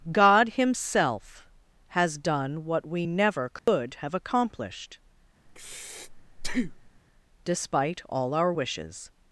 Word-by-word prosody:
"God 205 +4 +8
Himself 255 0 0 0.4
has 175 -4 +1
done 150 0 -3
what 160 -1 -2
we 175 +2 -3
never 170 -7 +1
could 120 +3 0
have 145 +3 -9
accomplished, 240 +5 -3 2.5
despite 170 -2 -1
all 130 +1 -2
our 175 +2 +3
wishes. 120 - -6
170 Hz, 90 wpm, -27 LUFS, 145-200 Hz, 2.5 s, God